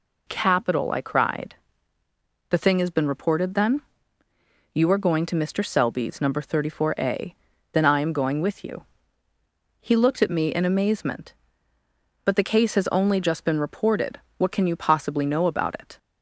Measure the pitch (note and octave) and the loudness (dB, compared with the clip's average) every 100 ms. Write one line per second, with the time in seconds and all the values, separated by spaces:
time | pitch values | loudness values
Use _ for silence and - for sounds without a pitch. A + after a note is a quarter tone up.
0 | _ _ _ - G3 F#3 - D#3+ - - | _ _ _ -2 0 2 0 -2 -2 -6
1 | - C3+ A#2+ - - - _ _ _ _ | 0 0 2 -2 -12 -16 _ _ _ _
2 | _ _ _ _ _ E3+ F#3+ F#3 F3+ E3+ | _ _ _ _ _ 2 2 2 0 0
3 | D3 C3+ - D#3+ F#3 G3 G#3+ C#4+ _ _ | -2 -2 -2 0 0 0 0 0 _ _
4 | _ _ _ _ _ _ _ D#3 E3 G3 | _ _ _ _ _ _ _ 0 2 2
5 | F#3+ D#3+ E3 E3+ D3+ - G#3 D3 A#2+ B2+ | 2 0 0 -2 -2 -4 -2 2 2 0
6 | A#2 - C#3+ C#3 - D#3 D3 - D#3 - | -6 -2 -2 -2 -2 -4 -4 -4 -4 -2
7 | C3+ - F3 _ _ _ _ D#3 D#3 C#3+ | -4 -4 -8 _ _ _ _ 2 4 2
8 | D#3 D3 C3 D3 F#3 - - - - _ | 0 -2 -2 0 -2 -4 -12 -14 -16 _
9 | _ _ _ _ _ _ _ _ - A#3 | _ _ _ _ _ _ _ _ 0 2
10 | B3 - - E3 D#3 - F3+ F#3+ G3+ G#3+ | 2 2 0 2 0 0 0 0 0 -2
11 | C3+ - - _ _ _ _ _ _ _ | -4 -8 -14 _ _ _ _ _ _ _
12 | _ _ - G3 G3 A3 A#3 G#3 F#3 F#3 | _ _ -2 0 2 2 2 0 0 0
13 | G3 G3 E3+ E3 - D#3 D3 - A3 G3+ | 2 0 0 -2 -2 -2 -4 -2 0 0
14 | - - _ _ F#3 - F#3 E3+ - D#3 | -4 -8 _ _ -2 0 -2 0 2 2
15 | - D3 C#3+ D3+ F3+ D3+ E2+ - - - | 2 -2 -2 0 0 0 -4 -6 -16 -20
16 | _ _ | _ _